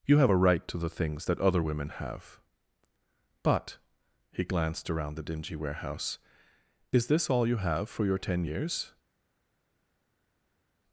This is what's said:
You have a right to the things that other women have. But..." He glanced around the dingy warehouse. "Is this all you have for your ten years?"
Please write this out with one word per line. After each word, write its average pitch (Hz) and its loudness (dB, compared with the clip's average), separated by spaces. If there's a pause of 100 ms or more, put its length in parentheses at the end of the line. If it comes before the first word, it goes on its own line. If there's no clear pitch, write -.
You 143 6
have 135 6
a 98 6
right 90 6
to - -6
the 82 -2
things 78 -4
that 87 0
other 90 4
women 76 -2
have. - -10 (1000)
But..." - 0 (520)
He 92 -2
glanced 82 -2
around 76 -4
the 76 -8
dingy 80 -6
warehouse. 73 -6 (720)
"Is 120 2
this 160 0
all 123 2
you 120 0
have 90 0
for - -2
your 95 2
ten 90 -2
years?" 90 -6 (2000)